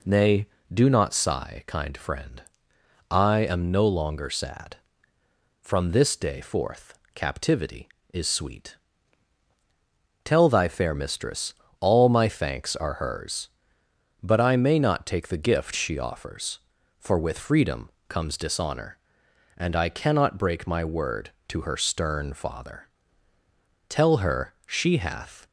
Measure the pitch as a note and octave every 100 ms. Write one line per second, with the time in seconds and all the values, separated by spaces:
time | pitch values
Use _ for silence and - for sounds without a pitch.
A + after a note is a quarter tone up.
0 | G2 G2+ G#2 G2+ G2+ _ _ F#2+ C3 B2
1 | G2 - - C2+ - - - D#2 D2 C#2+
2 | - C#2 C2+ - - _ _ _ _ _
3 | _ F#2 G2+ G#2+ A2 F2 F2 F#2 G#2+ F2+
4 | D2+ D2+ C#2+ - C#2+ - - - _ _
5 | _ _ _ _ _ _ - F#2+ F2 G2+
6 | C#3+ - D2+ C2+ - G2 A#1+ - - -
7 | _ - C#2+ - - D3 D2 A1+ - _
8 | _ F2+ D#2+ - D2+ G#1 - - _ _
9 | _ _ _ _ _ _ _ _ _ _
10 | _ _ - D#3 E3+ A2 F2+ - E2+ D2
11 | C#2 - - - - - _ _ F#2 A#2+
12 | B2 A#2 A2+ - C#2+ C2 - - D#2 -
13 | C2+ G1+ G1+ - - _ _ _ _ _
14 | _ _ F#2 A2 A#2+ B2+ C3 D#3+ B2+ E2+
15 | - F2+ - E2+ A#2 E2+ - - - D2
16 | A#1+ - - - - - _ _ _ _
17 | - F2+ D#2+ - - D#3 G2+ B1 - _
18 | _ - D#2+ - D#2 - D#2+ B1 G1+ -
19 | _ _ _ _ _ - F2 E2+ E2+ -
20 | D3+ D3+ C#3+ G2 F#2 E2+ - E2+ E2 D#2+
21 | C#2 G#1+ - _ - - D#2 D2 - -
22 | D#2+ D2+ D2 C#2 - - - - - _
23 | _ _ _ _ _ _ _ _ _ -
24 | D#3+ D3+ F2+ B1+ C2 _ - - F3 E3+
25 | F2 - - - -